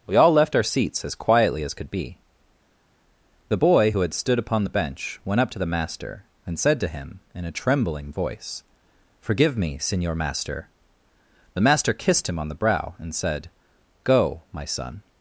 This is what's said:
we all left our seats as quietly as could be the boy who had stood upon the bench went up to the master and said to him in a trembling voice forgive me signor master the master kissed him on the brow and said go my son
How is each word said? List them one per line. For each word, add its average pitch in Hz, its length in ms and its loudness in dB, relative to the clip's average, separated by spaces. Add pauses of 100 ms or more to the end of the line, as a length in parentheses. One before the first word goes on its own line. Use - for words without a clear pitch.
we 95 80 -2
all 156 180 8
left 147 220 4
our 117 80 4
seats - 420 -2
as 73 100 -6
quietly 104 480 2
as 71 100 -6
could - 180 -10
be 80 260 -6 (1300)
the 104 100 0
boy 117 340 6
who 104 100 0
had 87 140 0
stood 123 240 0
upon 113 260 0
the 98 60 -2
bench 78 560 -4
went 101 160 2
up 127 100 0
to - 80 -12
the 92 80 -2
master 82 600 -4 (180)
and 85 140 -4
said 143 220 2
to 92 80 0
him 78 320 -10 (160)
in 87 80 -6
a 85 80 -6
trembling 80 600 -2
voice - 520 -6 (560)
forgive 123 360 2
me 78 220 -2
signor 87 380 -2
master 73 540 -6 (840)
the 92 60 -2
master 135 320 4
kissed - 360 0
him 85 120 -4
on 76 80 -4
the 76 80 -6
brow 101 420 0
and 82 160 -10
said 78 360 -4 (520)
go 113 400 2 (100)
my 73 120 -8
son 69 380 -8 (180)